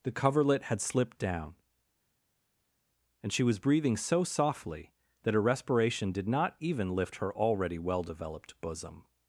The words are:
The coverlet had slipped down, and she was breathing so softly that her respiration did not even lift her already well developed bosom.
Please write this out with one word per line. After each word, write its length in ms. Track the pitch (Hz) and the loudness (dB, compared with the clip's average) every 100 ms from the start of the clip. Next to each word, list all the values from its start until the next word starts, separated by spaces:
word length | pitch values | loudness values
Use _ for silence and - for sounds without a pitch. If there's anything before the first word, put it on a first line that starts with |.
The 80 | - | -6
coverlet 520 | - 135 143 143 139 | 2 4 4 4 2
had 180 | - 107 | 0 -4
slipped 380 | - 127 123 - | 0 0 -2 -2
down, 360 | 95 87 76 - _ _ _ _ _ _ _ _ _ _ _ _ _ _ _ _ | -4 -4 -6 -14 _ _ _ _ _ _ _ _ _ _ _ _ _ _ _ _
and 80 | 107 | -6
she 120 | - | 2
was 180 | 123 104 | 2 2
breathing 380 | 135 151 147 107 | 2 4 4 0
so 280 | - 170 | 2 0
softly 680 | 180 - 147 135 - 78 - _ _ _ | 2 0 0 -2 -8 -10 -12 _ _ _
that 120 | 113 | 0
her 60 | 107 | 2
respiration 720 | 107 135 - 123 113 - 101 | 2 0 2 2 2 0 -2
did 160 | 95 95 | -2 0
not 300 | 131 175 _ | 0 -2 _
even 360 | 160 147 92 | -4 -2 0
lift 220 | 92 90 - | 0 -2 -2
her 160 | 95 | -6
already 460 | 101 110 104 90 85 | 0 0 2 -2 -2
well 240 | 85 90 | -2 -2
developed 560 | 80 82 80 78 - - | -4 -8 -10 -10 -14 -10
bosom. 460 | 82 78 85 82 _ _ | -8 -8 -12 -16 _ _